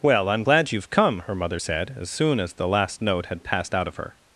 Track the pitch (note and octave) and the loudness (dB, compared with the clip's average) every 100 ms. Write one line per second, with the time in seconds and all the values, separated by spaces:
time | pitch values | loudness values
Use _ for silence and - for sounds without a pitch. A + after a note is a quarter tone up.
0 | D3 A2+ F#2+ A2 A2+ D3+ D3+ G#2+ - - | 6 4 4 0 4 4 4 -4 0 2
1 | F#3+ G2 - F#2+ F2 E2+ - D#2+ F#2 C3 | 2 0 -6 -4 -4 -4 -2 -4 -4 -8
2 | F2+ - D#3 B2+ F2 - F2+ G2+ G2 - | -10 -2 0 0 -2 -4 0 2 0 -2
3 | G#2+ F2+ - F2 - F#2+ F2 F#2 F2 - | -2 -2 -4 -8 -4 -4 -2 -4 -4 -8
4 | - _ _ | -12 _ _